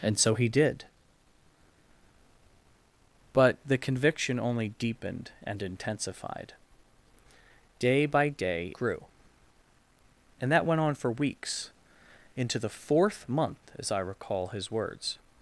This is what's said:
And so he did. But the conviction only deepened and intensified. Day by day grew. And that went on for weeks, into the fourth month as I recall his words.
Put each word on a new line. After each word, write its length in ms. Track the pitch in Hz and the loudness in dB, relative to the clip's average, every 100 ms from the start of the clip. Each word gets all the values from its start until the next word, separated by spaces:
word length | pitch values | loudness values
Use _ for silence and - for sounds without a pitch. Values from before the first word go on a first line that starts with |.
And 160 | 107 104 | 0 2
so 180 | 113 | 2
he 120 | 113 120 | 4 2
did. 380 | 131 151 - - _ _ _ _ _ _ _ _ _ _ _ _ _ _ _ _ _ _ _ _ _ _ _ _ | 4 2 2 -14 _ _ _ _ _ _ _ _ _ _ _ _ _ _ _ _ _ _ _ _ _ _ _ _
But 240 | 131 127 - | 6 6 4
the 120 | 143 131 | -2 0
conviction 600 | - 127 147 160 - 123 | 0 2 2 2 -2 0
only 340 | 113 120 110 110 | 0 0 -2 -2
deepened 520 | 120 113 95 87 - - | -4 -4 -8 -8 -12 -12
and 160 | - 101 | -10 -6
intensified. 920 | 98 92 - 107 - 92 - - - - _ _ _ _ _ _ _ - _ - _ _ | -6 -6 -6 -6 -8 -8 -10 -10 -14 -20 _ _ _ _ _ _ _ -20 _ -20 _ _
Day 260 | 123 135 | 2 4
by 240 | 147 143 147 | 4 2 2
day 440 | 139 92 85 87 | 0 -2 -2 -6
grew. 320 | - 117 87 - _ - _ _ _ _ _ _ _ _ _ _ _ | -4 -4 -4 -10 _ -20 _ _ _ _ _ _ _ _ _ _ _
And 100 | 127 | 2
that 140 | 165 | 4
went 160 | 165 160 | 4 2
on 140 | 156 | 2
for 160 | 143 127 | 0 -2
weeks, 580 | 117 143 - - - - _ _ - - - - | 0 -2 -2 -8 -8 -10 _ _ -20 -20 -20 -14
into 240 | - 123 120 | -4 -2 -2
the 100 | 107 | -4
fourth 560 | - - 151 202 - - | -8 2 4 4 0 -4
month 300 | 135 127 - - - | 0 0 -4 -16 -12
as 120 | - | -4
I 80 | 101 | -2
recall 520 | 92 98 - 98 92 | -2 -8 -4 -4 -4
his 180 | 107 92 | -6 -4
words. 480 | 110 98 - - - _ _ | -4 -4 -6 -10 -10 _ _